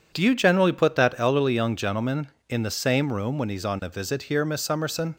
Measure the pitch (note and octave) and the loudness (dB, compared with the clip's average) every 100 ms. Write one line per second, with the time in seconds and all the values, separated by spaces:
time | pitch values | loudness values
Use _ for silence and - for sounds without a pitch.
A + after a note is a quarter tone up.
0 | _ - G3+ B3 F#3 F3+ F#3 - D#3 D#3 | _ 0 2 4 4 4 2 4 2 4
1 | B2 - A#2+ C#3+ C#3 A#2 A2+ A2 G2+ G#2 | 2 4 0 2 2 0 0 0 -2 -2
2 | A#2+ C#3+ C#3+ _ _ A#2+ A2 - C3+ B2+ | -2 -4 -6 _ _ -4 -4 -2 2 2
3 | D3 G#2 G#2+ C#3+ A2 G2 G2+ G2 F#2 G2 | 0 -2 -4 -4 -4 -4 -4 -4 -6 -8
4 | F#2+ C#3 - D3 D#3 D3+ - D3+ D#3 - | -6 -6 -2 -2 -2 -4 -4 -4 -4 -4
5 | E3 | -6